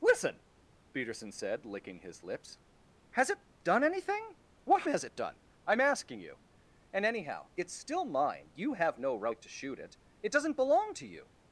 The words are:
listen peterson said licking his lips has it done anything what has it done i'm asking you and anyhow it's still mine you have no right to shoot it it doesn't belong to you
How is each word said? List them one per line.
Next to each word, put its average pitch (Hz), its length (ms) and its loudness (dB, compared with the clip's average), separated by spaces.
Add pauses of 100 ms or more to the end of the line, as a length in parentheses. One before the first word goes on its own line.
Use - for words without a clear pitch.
listen 427 400 4 (500)
peterson 113 400 -6
said 101 340 -4
licking 101 340 -10
his 87 240 -16
lips - 360 -10 (520)
has 269 180 2
it 403 100 -2 (240)
done 208 200 6
anything 392 540 0 (260)
what 370 240 6
has 180 160 0
it 117 120 -12
done 92 260 -6 (240)
i'm 220 140 4
asking 262 400 0
you 76 200 -14 (520)
and 98 140 0
anyhow 147 500 -4
it's 180 180 -4
still 339 300 -4
mine 135 500 0
you 240 200 -4
have 170 240 2
no 127 180 0
right 110 240 -2
to - 80 -20
shoot 131 300 -10
it - 180 -16 (260)
it 208 100 -2
doesn't 294 240 2
belong 330 380 2
to - 120 -12
you 82 240 -14 (220)